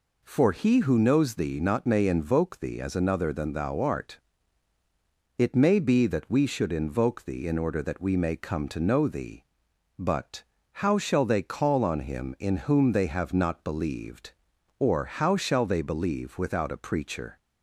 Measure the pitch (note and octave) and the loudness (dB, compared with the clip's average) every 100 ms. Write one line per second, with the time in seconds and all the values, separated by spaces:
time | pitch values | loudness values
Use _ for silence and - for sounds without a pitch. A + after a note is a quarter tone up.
0 | _ _ - - A#2 F2+ G#3+ B3+ D3 A#2+ | _ _ -8 2 2 4 2 4 4 4
1 | A2 D3+ C#3+ A2 D2+ C#2 F#2 A2 B2 G#2+ | 6 4 2 -2 -4 0 0 0 2 2
2 | G2 F2 D2+ C3+ F3+ - B1+ A#1 C#2 F#2 | 4 2 2 2 2 -4 -8 -6 -6 0
3 | F#2 F#2+ E2 D2+ D#2 D2 C#2+ C#2+ C#3 F2 | 0 0 -2 -2 -4 -4 -4 -2 -2 -4
4 | - - _ _ _ _ _ _ _ _ | -8 -20 _ _ _ _ _ _ _ _
5 | _ _ _ - A#2+ B2 D3 G#3 C3 B2 | _ _ _ -2 0 4 4 4 4 2
6 | A#2 D#2+ - B2+ C#3 - F#2+ D#2+ D#2 D2 | 2 -2 -2 0 0 0 -2 0 -2 0
7 | A#2 - - B1+ E2+ D#2+ E2 D#2+ D2 D#2 | 0 -2 -10 -6 -4 -2 -2 -2 -4 -4
8 | F#2+ F#2 E2 D#2+ - E2 C#2+ E2+ F2 C3+ | -2 0 0 -4 -4 -4 -4 -2 0 0
9 | D3 D2 A#1+ A1 _ _ _ _ _ - | 0 -4 -10 -14 _ _ _ _ _ -6
10 | F#2 D2 - - _ _ _ - G3+ G#3 | -2 -2 -4 -18 _ _ _ -4 0 0
11 | - D#3+ A2+ G#2+ F2 - D3 C#3 G2+ D#2 | 2 2 2 0 -2 -2 0 2 0 -2
12 | C2 B1+ C2 C2 G2 F#2 - C#3+ C3+ G2+ | -4 -6 -6 -6 -2 -2 2 4 4 2
13 | F#2 F2 F2 F#2 E2+ - - D#2 D#2+ B1 | 0 -2 0 2 0 -2 -6 -4 -4 -4
14 | A1+ A#1 - _ _ _ _ _ C3 D#2+ | -10 -14 -20 _ _ _ _ _ 0 0
15 | C2+ - D#3+ G3 - C3 G#2+ F2 D2 D#2+ | -2 -2 0 0 0 0 2 0 -2 -2
16 | F2+ C2+ C2 - F2+ F#2 D2 C2+ - E2+ | -2 -4 -8 -6 -4 -2 -4 -8 -4 -4
17 | C#2 - A1+ - _ _ | -4 -10 -12 -16 _ _